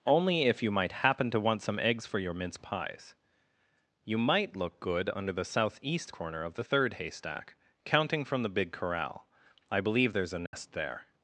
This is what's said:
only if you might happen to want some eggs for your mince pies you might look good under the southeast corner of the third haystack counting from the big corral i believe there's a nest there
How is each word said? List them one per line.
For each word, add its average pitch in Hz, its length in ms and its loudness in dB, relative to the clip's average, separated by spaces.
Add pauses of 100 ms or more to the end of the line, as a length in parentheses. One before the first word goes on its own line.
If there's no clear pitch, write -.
only 165 400 4
if 120 180 4
you 110 80 2
might 95 320 0
happen 131 260 4
to 113 100 2
want 110 220 4
some 104 160 -2
eggs 117 300 0
for - 100 -4
your 90 160 -2
mince 90 240 -6
pies - 560 -8 (920)
you 110 140 -2
might 151 380 2
look 90 240 -4
good 92 340 0
under 98 180 -4
the 90 140 -2
southeast 127 680 -2
corner 80 320 -6
of 85 120 -6
the 113 100 -6
third 127 340 0
haystack - 600 -10 (320)
counting 151 360 2
from 127 200 -2
the 107 80 0
big 92 220 0
corral 85 540 -4 (440)
i 98 100 2
believe 110 320 2
there's 92 220 -2
a 87 60 -4
nest - 340 -10
there 71 320 -6 (180)